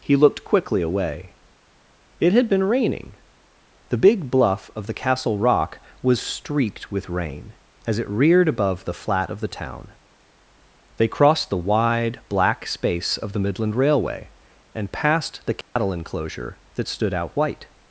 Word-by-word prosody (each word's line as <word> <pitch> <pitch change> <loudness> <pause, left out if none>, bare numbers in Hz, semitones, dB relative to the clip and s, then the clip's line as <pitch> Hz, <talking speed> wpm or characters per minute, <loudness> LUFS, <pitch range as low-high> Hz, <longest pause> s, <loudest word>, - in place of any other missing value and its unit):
He 140 - +3
looked 145 +1 +5
quickly - - +1
away. 85 +4 -3 0.8
It 175 +3 +4
had 240 0 +5
been 195 -1 +3
raining. 235 +7 0 0.7
The - - -1
big 190 - +5
bluff 115 -7 +2
of 110 -2 -8
the 110 - -5
Castle 130 -4 0
rock 125 +4 +1 0.2
was 125 -2 +3
streaked 135 -10 -3
with 100 -1 -5
rain, 85 -5 -6 0.3
as 110 -1 -1
it 115 - -4
reared 160 - +5
above 95 - 0
the 90 - -5
flat 95 -1 -2
of 105 - -8
the 110 - -2
town. 65 -9 -11 1.0
They 115 - +4
crossed 145 +7 +4
the 100 - -1
wide, 115 +5 +1
black - - +1
space 85 0 -1
of 105 -2 -8
the 105 - -2
Midland 100 +2 -2
Railway, 140 +3 +1 0.4
and 105 -3 -6
passed 150 0 0
the - - -1
cattle 95 -1 -3
enclosure 70 -7 -7 0.2
that - - -4
stood - - -2
out - - -4
white. - - -2
115 Hz, 160 wpm, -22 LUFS, 100-145 Hz, 1.0 s, looked